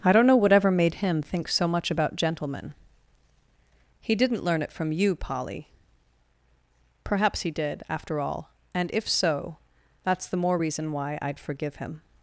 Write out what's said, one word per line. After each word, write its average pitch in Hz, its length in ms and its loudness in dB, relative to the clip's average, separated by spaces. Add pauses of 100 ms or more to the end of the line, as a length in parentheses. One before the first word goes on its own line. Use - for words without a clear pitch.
I 185 80 6
don't 220 140 8
know 262 100 8
whatever 202 360 6
made 170 240 2
him 175 260 0
think 170 260 -4
so - 200 0
much 170 240 -2
about 156 240 0
gentlemen." 147 580 -4 (1300)
"He 220 140 0
didn't 240 280 0
learn 165 200 0
it - 80 -8
from 156 200 -4
you, 185 240 2
Polly." 127 520 -8 (1400)
"Perhaps 202 380 0
he 170 100 -4
did, 151 360 -6
after 160 320 -6
all; 143 300 -6 (240)
and 175 200 -2
if 220 140 -2
so, 156 500 -2 (460)
that's 185 220 -2
the 180 160 -4
more 180 160 2
reason 156 380 -2
why 147 280 -6
I'd 143 160 -6
forgive 147 380 -8
him." 156 260 -10 (220)